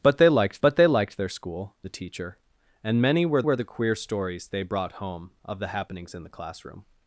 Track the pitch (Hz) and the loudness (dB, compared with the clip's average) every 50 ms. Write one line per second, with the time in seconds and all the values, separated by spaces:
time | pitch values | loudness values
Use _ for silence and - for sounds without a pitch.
0 | - 135 135 - 165 170 151 117 101 98 - - - 143 139 - 170 165 143 110 | 6 4 6 8 6 6 8 4 2 0 0 2 2 2 6 6 6 6 6 2
1 | 101 - - - 98 92 - - - 92 82 87 98 98 _ _ - 92 - - | 0 0 -4 -6 -6 -6 -6 -10 -10 -10 -8 -8 -10 -12 _ _ -14 -14 -12 -10
2 | 92 87 - - 90 87 92 _ _ _ _ _ _ _ _ _ - 110 113 117 | -12 -12 -10 -10 -10 -10 -12 _ _ _ _ _ _ _ _ _ -4 0 2 2
3 | 123 131 151 170 175 170 147 135 120 151 139 120 117 - - - 117 113 110 - | 4 4 4 2 2 2 2 2 2 2 0 0 -2 -8 -4 -2 0 0 0 -2
4 | - - 110 101 95 92 90 87 - _ - 98 95 87 104 98 92 87 - - | -4 -6 -4 -4 -4 -4 -6 -10 -10 _ -6 -6 -6 -4 -4 -4 -4 -6 -8 -10
5 | 101 95 90 85 85 87 _ _ _ - 104 95 101 95 - 101 95 - 95 90 | -8 -8 -8 -10 -12 -16 _ _ _ -12 -8 -8 -8 -6 -6 -8 -8 -8 -10 -14
6 | 87 - - 90 80 80 - - 85 82 82 - - - - 85 - _ _ _ | -12 -14 -14 -16 -16 -16 -14 -14 -14 -14 -14 -14 -18 -18 -18 -18 -20 _ _ _
7 | _ | _